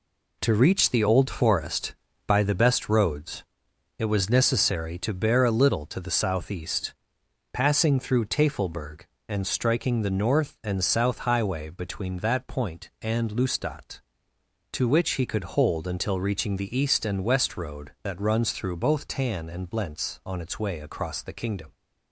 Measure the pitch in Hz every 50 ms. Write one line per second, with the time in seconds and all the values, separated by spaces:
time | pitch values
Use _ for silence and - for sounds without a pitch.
0 | _ _ _ _ _ _ _ _ - - 110 101 123 170 196 - - - - 117
1 | 104 104 113 127 131 131 - - 127 113 101 82 73 - - - - - - _
2 | _ _ _ _ _ - 101 104 104 98 98 90 113 127 123 - - - 107 110
3 | 101 85 73 73 78 - - - - _ _ _ _ _ _ _ _ _ _ -
4 | 113 107 107 104 92 95 120 131 127 - 127 110 - - 98 82 80 82 85 87
5 | - - 98 92 110 110 117 127 127 120 113 113 135 139 110 80 90 - - 95
6 | 87 87 - - - 95 92 92 - - 104 85 80 - - - - - - _
7 | _ _ _ _ _ _ _ _ _ _ - - - 147 147 - - 156 139 127
8 | - - 135 120 110 - - - 151 151 - - 98 90 78 82 76 76 76 -
9 | - _ _ _ _ - 104 101 95 - - - - 117 117 120 - 131 120 117
10 | 104 98 95 95 104 117 139 156 151 - _ _ - 107 98 95 95 - - 113
11 | 120 127 123 - - 123 120 120 113 98 87 78 78 80 90 - 92 - - -
12 | 98 92 92 90 95 110 123 131 - - - 135 120 90 82 - - - _ _
13 | - 110 113 117 117 110 104 113 131 127 - - - 85 76 78 - _ - -
14 | _ _ _ _ _ _ _ _ _ _ _ _ _ _ - - 127 113 131 165
15 | 170 - - - 127 - - 107 90 - - - 135 101 85 80 80 90 90 98
16 | - 107 98 92 92 98 101 - - 104 98 95 101 95 117 131 143 139 - -
17 | - 107 101 95 95 110 127 131 - - - 95 85 76 73 73 73 - - _
18 | _ 104 90 90 101 107 110 113 117 - - - - 92 90 85 101 131 156 143
19 | - - - - 135 123 101 85 80 82 80 90 92 87 - 113 101 80 78 -
20 | - - - - _ 95 92 90 85 - - - 107 101 90 78 73 73 - -
21 | 92 78 76 - - - - - - 113 107 92 92 82 _ _ _ _ _ _
22 | _ _